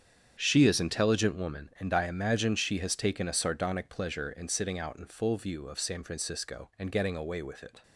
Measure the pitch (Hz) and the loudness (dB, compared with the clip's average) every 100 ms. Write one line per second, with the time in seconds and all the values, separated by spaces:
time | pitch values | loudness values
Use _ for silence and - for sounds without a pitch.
0 | _ _ _ - - 147 131 90 85 - | _ _ _ -4 4 8 8 6 0 4
1 | 107 107 107 90 87 71 73 - 92 87 | 4 6 2 2 -4 -6 -12 -8 0 2
2 | 87 90 104 113 110 104 - 95 92 - | 2 -2 2 2 2 2 0 -2 -2 0
3 | 101 - 87 - 87 82 92 92 - - | 0 0 -2 0 0 0 -2 -2 -6 -6
4 | 90 - 71 - 87 - 95 90 80 - | -6 -4 -6 -8 -4 -2 -2 -4 -6 -8
5 | 85 - 110 110 98 80 69 76 - 85 | -16 -2 0 0 -2 -6 -8 -6 -6 -6
6 | - 82 - 80 - - 80 - 95 104 | -6 -6 -6 -6 -8 -12 -14 -8 -4 0
7 | 98 85 80 87 69 - - - _ | 0 -2 -4 -6 -6 -10 -18 -20 _